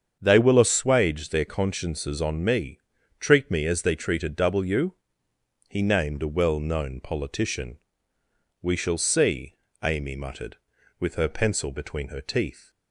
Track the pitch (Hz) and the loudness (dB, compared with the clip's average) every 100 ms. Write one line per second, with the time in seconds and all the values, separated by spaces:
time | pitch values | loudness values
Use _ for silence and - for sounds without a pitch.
0 | _ _ 95 107 123 127 113 - 127 131 | _ _ 6 8 8 6 6 2 2 4
1 | 90 76 78 80 73 - 98 - 87 78 | 4 0 -2 -2 -2 -2 -2 -2 -6 -6
2 | 73 73 78 78 92 120 67 - _ _ | -6 -4 -2 -2 0 -2 -4 -14 _ _
3 | _ _ - 143 - 82 78 87 92 80 | _ _ 4 4 4 -2 0 0 0 -2
4 | - 85 80 73 90 98 92 104 180 _ | -2 -2 -4 -2 0 0 -2 -2 -2 _
5 | _ _ _ _ _ _ _ 101 101 101 | _ _ _ _ _ _ _ -4 2 2
6 | 76 71 76 78 85 76 78 80 71 64 | 0 -4 -4 0 2 2 -2 -2 -4 -10
7 | - 78 69 - 110 - 62 - _ _ | -8 -6 -6 -4 -4 -4 -10 -14 _ _
8 | _ _ _ _ _ _ 87 90 - 85 | _ _ _ _ _ _ -2 -2 0 -2
9 | - 165 135 67 67 _ _ _ 82 78 | 0 2 2 0 -10 _ _ _ -4 -2
10 | 69 67 69 - 57 - _ _ _ _ | -4 -8 -10 -10 -12 -14 _ _ _ _
11 | 87 - 78 - 110 98 71 67 - 76 | -4 0 -2 0 -2 0 -6 -8 -8 -8
12 | 65 69 - 127 80 - _ _ _ | -8 -10 -4 -4 -4 -8 _ _ _